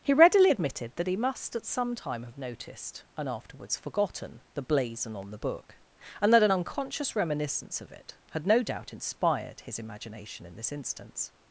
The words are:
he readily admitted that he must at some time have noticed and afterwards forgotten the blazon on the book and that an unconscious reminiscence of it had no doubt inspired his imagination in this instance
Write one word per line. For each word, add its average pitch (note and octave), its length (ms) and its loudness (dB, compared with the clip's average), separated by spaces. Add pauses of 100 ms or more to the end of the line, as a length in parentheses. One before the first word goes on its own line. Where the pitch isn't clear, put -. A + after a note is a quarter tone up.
he C#4 100 4
readily F4+ 380 10
admitted D3+ 460 0
that F3+ 120 -2
he F#3 100 0
must B3+ 380 -4
at A3 100 -4
some A#3+ 280 -2
time B2 300 -6
have A#2+ 140 -12
noticed - 680 -10 (140)
and D3 100 -2
afterwards A#2 480 -6
forgotten - 680 -4 (140)
the - 60 -2
blazon A#2+ 540 0
on G2+ 160 -8
the G#2 60 -10
book - 380 -6 (460)
and G#3+ 120 6
that A3+ 100 8
an G3+ 100 6
unconscious C4 640 -2
reminiscence D3+ 680 -2
of - 100 -16
it - 240 -18 (160)
had D#3 140 -4
no A3+ 180 4
doubt A2 300 -6
inspired A#2 680 -2
his - 180 -10
imagination G#2+ 680 -10
in F2 100 -12
this A2+ 160 -6
instance - 600 -8 (200)